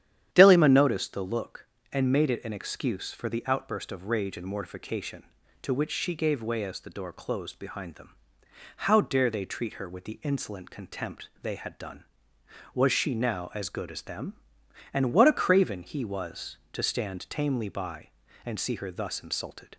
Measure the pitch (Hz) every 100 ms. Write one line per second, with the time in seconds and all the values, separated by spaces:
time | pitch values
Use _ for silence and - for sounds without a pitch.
0 | _ _ _ - 196 175 151 135 143 101
1 | - 101 95 117 - - _ _ _ 139
2 | 131 139 151 120 113 104 - - 131 95
3 | - - 110 117 - 135 - 104 - 92
4 | 98 113 98 92 92 101 92 98 - 110
5 | - 87 - _ _ _ - 127 151 -
6 | - 160 156 139 113 117 98 90 - 98
7 | 92 - - 110 85 - 98 104 90 80
8 | - _ _ _ _ - - - - 214
9 | 135 135 127 104 95 - 113 - 92 90
10 | - - 147 139 - 98 90 - 95 -
11 | 107 87 - _ 113 101 - - 76 -
12 | _ _ _ _ _ - - 127 131 -
13 | 156 113 123 92 90 107 101 - 87 82
14 | - 90 151 - _ _ _ - - 143
15 | 131 143 254 - - 185 139 92 87 147
16 | 107 98 87 - - - _ - 113 -
17 | 104 95 - - 147 127 104 101 90 80
18 | - _ _ - 120 107 - 113 98 90
19 | 98 - 82 - 82 - -